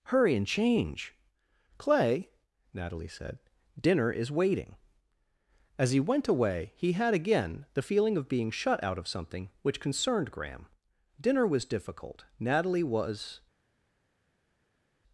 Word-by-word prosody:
"Hurry 260 Hz, 0 st, +5 dB
and 100 Hz, -1 st, -1 dB
change, 225 Hz, -, +1 dB, 0.6 s
Clay," 285 Hz, -9 st, +2 dB, 0.4 s
Natalie 85 Hz, -3 st, -8 dB
said. -, -, -12 dB, 0.4 s
"Dinner 115 Hz, +1 st, +4 dB
is 115 Hz, +4 st, -4 dB
waiting." 180 Hz, +4 st, 0 dB, 1.0 s
As 130 Hz, -2 st, +2 dB
he 135 Hz, -, +5 dB
went 255 Hz, -, +1 dB
away 100 Hz, -, +1 dB
he 180 Hz, 0 st, 0 dB
had 235 Hz, +4 st, +2 dB
again 185 Hz, -6 st, 0 dB
the 140 Hz, -, 0 dB
feeling 205 Hz, +5 st, +2 dB
of 140 Hz, -4 st, -4 dB
being 120 Hz, -4 st, 0 dB
shut 110 Hz, -, 0 dB
out 95 Hz, -2 st, -3 dB
of 90 Hz, -2 st, -7 dB
something 90 Hz, +1 st, -8 dB
which 140 Hz, -, -2 dB
concerned 150 Hz, -, 0 dB
Graham. -, -, -10 dB, 0.5 s
Dinner 250 Hz, +1 st, +3 dB
was 135 Hz, -, +1 dB
difficult. -, -, -8 dB, 0.2 s
Natalie 165 Hz, +9 st, +1 dB
was 110 Hz, -5 st, -4 dB
140 Hz, 125 wpm, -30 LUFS, -, 1.0 s, Hurry